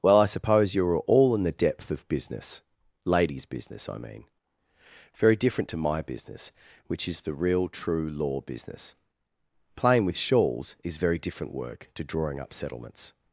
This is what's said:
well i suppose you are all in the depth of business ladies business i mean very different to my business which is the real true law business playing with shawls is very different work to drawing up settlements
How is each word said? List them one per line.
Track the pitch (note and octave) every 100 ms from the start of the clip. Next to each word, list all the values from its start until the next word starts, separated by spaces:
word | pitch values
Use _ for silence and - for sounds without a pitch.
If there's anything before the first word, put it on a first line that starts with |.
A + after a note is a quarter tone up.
well | F#2+ G#2
i |
suppose | G#2 - A2+ G#2+ G2+
you | G2 F2+
are | E2+
all | - A#2+ C3
in | A2
the | F2
depth | D2+ E2 - -
of | D2+ _
business | D2 - A1+ - - _ _ _ _
ladies | - F2 E2+ C2+
business | - B1+ - A1 -
i | G#1
mean | A1+ G#1+ - _ _ _ _ _ - - -
very | - A2
different | A2 B2 - -
to | D#2+
my | D#2 D#2
business | D2 A#1+ - G1+ - _ - -
which | _ F2+ -
is | E2+
the | -
real | C#2+ F2+ F2+ F2+
true | - - E2 D#2+
law | D2 D2 C2+
business | C2 A#1+ - - - _ _ _ _ _ _ _ _
playing | - B2 B2
with | F#2 E2
shawls | - B2+ D#2+ A#1+ - -
is | F2+ D#2
very | F2 E2+
different | F2 - A#1+
work | C2 B1 A#1+ -
to | -
drawing | C#2+ E2 D#2 C#2
up | C2
settlements | - D2 A#1+ A#1+ - - _ _